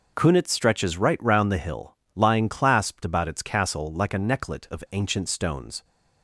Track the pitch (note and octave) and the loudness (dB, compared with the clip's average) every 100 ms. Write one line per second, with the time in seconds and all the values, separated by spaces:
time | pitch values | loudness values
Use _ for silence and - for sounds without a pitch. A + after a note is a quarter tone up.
0 | _ - D#3 F3+ - - A#2 G#2+ F#2 E2+ | _ 2 6 6 2 0 2 2 -2 0
1 | A#2+ E3+ A#2 G#2+ G2+ F#2 E2 A#1+ - _ | 0 2 2 4 4 0 -4 -8 -12 _
2 | _ F2+ G#2+ A2 A2 - C3+ A#2+ - - | _ 2 2 4 0 0 2 2 0 -6
3 | E2+ E2+ D#2+ D#2+ - G#2+ F#2+ D2+ D#2 D#2+ | -4 -2 -2 -6 -4 -2 -2 -4 -6 -2
4 | G2+ G2 G#2 C3+ - D2 - E2 - G2 | -2 -2 -2 -2 -4 -10 -10 -12 -8 -4
5 | G2+ G#2 F2 - F2 C#2 A1+ - _ _ | -2 -4 -4 -4 -2 -4 -8 -14 _ _
6 | _ _ | _ _